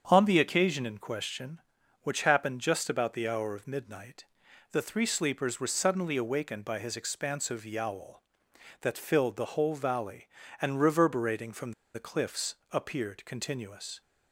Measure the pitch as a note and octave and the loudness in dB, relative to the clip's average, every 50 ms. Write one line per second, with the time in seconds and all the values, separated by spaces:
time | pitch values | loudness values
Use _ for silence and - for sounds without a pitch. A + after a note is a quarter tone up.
0 | _ - F3+ F#3+ G#3 G#3 F#3+ D#3+ C#3 - - E3+ F#3 F#3+ D3 C#3 B2 A2+ G#2+ G#2 | _ 8 8 8 8 8 6 6 6 6 4 2 4 4 2 -2 -4 -6 -6 -10
1 | - - A#2 G#2 - - - - C3 C3+ D#3+ E3 _ _ _ _ _ _ _ _ | -8 -8 -6 -6 -6 -8 -8 -8 -10 -10 -12 -14 _ _ _ _ _ _ _ _
2 | _ D3 C3+ - - E3 D3 C#3 - C#3 B2+ B2 - E3 E3 - - - C3+ B2+ | _ -4 -4 2 4 6 6 6 4 0 -4 0 0 0 0 2 0 -2 0 0
3 | A#2+ A#2 - A#2+ A2+ A2+ A#2 A2 A2 G#2+ G2+ G2+ - C3+ C3 C#3 A#2+ G2+ G#2 - | 0 0 -2 -2 -2 -2 -2 -2 -2 -4 -6 -8 -8 -8 -8 -8 -8 -8 -16 -16
4 | G2 A#2+ - - - _ _ _ _ - - - _ _ - D#3 - - - A3 | -16 -18 -20 -20 -20 _ _ _ _ -20 -20 -20 _ _ -2 -2 -2 0 -2 0
5 | A#3 A3+ - - E3+ D3 C3 - C#3 B2 A#2 - C3 A#2+ - - - F#3+ F#3 F#3 | 0 0 0 0 0 0 0 0 -2 -4 -2 -2 -4 -2 -2 2 2 2 2 2
6 | F3+ E3 D3 B2+ A#2 A2+ C3 D3 D3+ - A2+ G#2 G#2 B2 A2+ G#2 G#2 A#2+ A2 A#2 | -2 0 0 0 0 0 -2 -2 -2 -4 -8 -8 -6 -6 -4 -4 -4 -6 -8 -6
7 | - - - _ - C#3+ C#3+ C#3+ - - C3+ A2 A2 A2 G#2+ A2 A2+ A2+ G2 F#2+ | -6 -8 -6 _ -4 -4 -4 -4 -4 -6 -6 -6 -8 -6 -4 -4 -4 -4 -6 -8
8 | - - - - _ _ _ _ _ _ _ - - - - _ - C3+ - - | -12 -16 -20 -20 _ _ _ _ _ _ _ -20 -20 -20 -20 _ -2 -2 -2 -2
9 | - - E3 D3+ C3 A#2+ G#2 - A#2 - - D3+ D3+ D#3 D#3 C#3+ C3 C3 B2+ B2 | -2 4 4 4 4 4 0 -2 -4 -2 0 0 0 0 0 -2 -2 -2 0 -2
10 | A2 G2 F#2 E2 - _ _ - - - - - D3+ C#3 C#3 C3+ C#3+ D#3+ D3+ E3 | -4 -6 -10 -14 -20 _ _ -20 -20 -20 -6 -4 -2 -2 2 4 4 6 8 6
11 | E3+ D#3+ C#3+ B2 A#2 A2+ A2 G#2 A2+ A#2 A2 - C3+ A#2+ A2 _ _ _ - A2+ | 4 6 4 0 0 0 -2 -2 -6 -10 -10 -10 -10 -10 -10 _ _ _ -14 -12
12 | - - - D#3+ B2 G2 - - - - - _ _ _ - C#3+ - - - C#3+ | -12 -4 -2 -2 -2 0 -4 -6 -6 -6 -8 _ _ _ -4 -4 -4 -2 -4 -4
13 | A2 G2+ G2 - - - C3+ A#2+ - - C#3+ B2+ A2 F#2+ G2+ F#2+ - - - - | -4 -4 -6 -12 -14 -12 -8 -8 -6 -6 -6 -6 -8 -12 -12 -14 -14 -14 -14 -14
14 | _ _ _ _ _ _ | _ _ _ _ _ _